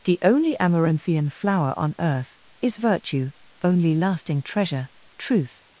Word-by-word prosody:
The 180 -1 +2
only 285 - +4
amaranthian 165 -3 +2
flower 185 -5 0
on 155 0 -1
earth 135 -7 -2 0.2
Is 245 -4 +1
virtue; 170 - 0 0.3
only 175 -2 +4
lasting 160 -4 0
treasure, 140 -6 -2 0.3
truth. 200 - -1
170 Hz, 125 wpm, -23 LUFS, 150-195 Hz, 0.3 s, only